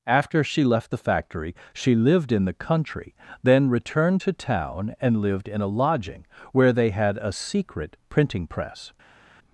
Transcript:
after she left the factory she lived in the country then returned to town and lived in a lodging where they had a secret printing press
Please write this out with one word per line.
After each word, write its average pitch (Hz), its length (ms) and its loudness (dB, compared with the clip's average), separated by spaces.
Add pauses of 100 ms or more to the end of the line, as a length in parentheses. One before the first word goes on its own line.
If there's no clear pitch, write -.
after 143 360 2
she 151 200 0
left 117 300 0
the 123 60 -4
factory 85 580 -4 (180)
she - 220 2
lived 131 360 2
in 101 140 2
the 90 80 -2
country - 640 -4 (280)
then 131 260 6
returned 156 520 0
to 196 120 -2
town 98 680 -4
and 117 220 2
lived 98 260 -2
in 104 140 -4
a 101 60 -2
lodging 113 580 -4 (260)
where 131 200 6
they 117 180 2
had 101 280 0
a 107 120 -4
secret - 680 -6 (120)
printing 117 380 0
press - 460 -10 (600)